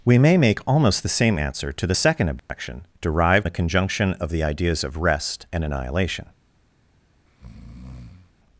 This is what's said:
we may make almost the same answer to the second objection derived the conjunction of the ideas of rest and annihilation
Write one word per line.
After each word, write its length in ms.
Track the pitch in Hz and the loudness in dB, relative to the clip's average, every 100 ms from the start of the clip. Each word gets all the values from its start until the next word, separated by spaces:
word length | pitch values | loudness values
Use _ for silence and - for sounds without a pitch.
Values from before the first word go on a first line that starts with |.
we 140 | - 120 | 6 6
may 180 | 143 | 6
make 320 | 180 123 101 - | 6 4 2 0
almost 360 | 139 123 - | 2 4 2
the 60 | 98 | -4
same 280 | - 117 90 | 0 2 2
answer 340 | 71 - 71 | -2 -6 -10
to 120 | 71 | -6
the 100 | 87 | -2
second 360 | 92 156 165 90 | 0 0 0 -2
objection 540 | 64 - - - 62 - _ | -4 -12 -14 -12 -14 -18 _
derived 480 | 85 78 85 98 | -2 2 4 2
the 80 | 104 | 0
conjunction 600 | - 87 92 95 - 98 | -4 0 0 -2 0 -2
of 180 | - 80 | -2 -4
the 100 | 82 | -2
ideas 420 | 78 76 87 80 | -2 -2 -2 -2
of 140 | 71 71 | -6 -2
rest 480 | 85 73 - - - | 0 0 -4 -12 -8
and 100 | 87 | -6
annihilation 640 | 78 69 64 80 90 - - _ _ _ _ _ _ _ _ _ _ _ 60 57 58 60 64 64 58 90 _ _ _ | -4 -4 -4 -2 -2 -6 -14 _ _ _ _ _ _ _ _ _ _ _ -20 -20 -20 -20 -18 -18 -20 -20 _ _ _